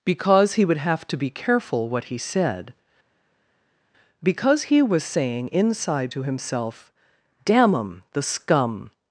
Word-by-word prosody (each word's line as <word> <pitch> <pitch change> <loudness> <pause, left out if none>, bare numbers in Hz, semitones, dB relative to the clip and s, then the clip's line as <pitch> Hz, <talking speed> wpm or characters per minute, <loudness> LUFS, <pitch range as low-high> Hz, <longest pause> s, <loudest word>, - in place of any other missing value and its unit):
Because 195 +2 +4
he 215 -3 +4
would 165 -4 +1
have 160 +1 -2
to - - -4
be 140 -1 -3
careful 140 - -1
what 120 0 -4
he 125 - -8
said. 140 - -3 1.5
Because 265 - +2
he 290 0 +5
was 180 - +2
saying 125 -1 -3
inside 170 - -1
to 135 +1 -7
himself, 130 -4 -6 0.5
"Damn 225 -1 +6
'em. 95 - -5
The 145 - -3
scum!" 130 - -1
155 Hz, 140 wpm, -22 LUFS, 125-195 Hz, 1.5 s, Damn